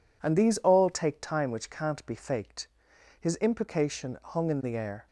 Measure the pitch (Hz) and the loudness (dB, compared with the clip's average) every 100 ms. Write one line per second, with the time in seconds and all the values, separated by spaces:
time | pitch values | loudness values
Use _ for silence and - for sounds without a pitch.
0 | _ _ - 160 226 208 185 185 185 - | _ _ 0 4 4 4 6 6 6 2
1 | 160 - - 156 139 113 - - 156 143 | -4 -4 -6 -2 -2 -4 -8 -6 -6 -6
2 | - 117 - 127 98 - - _ _ _ | -8 -12 -4 -4 -4 -14 -16 _ _ _
3 | _ _ 170 - 220 233 214 170 147 - | _ _ -4 0 0 0 -2 0 0 -2
4 | 131 127 - 170 165 143 127 117 107 101 | -10 -10 -6 -2 0 0 -2 -4 -6 -8
5 | - | -12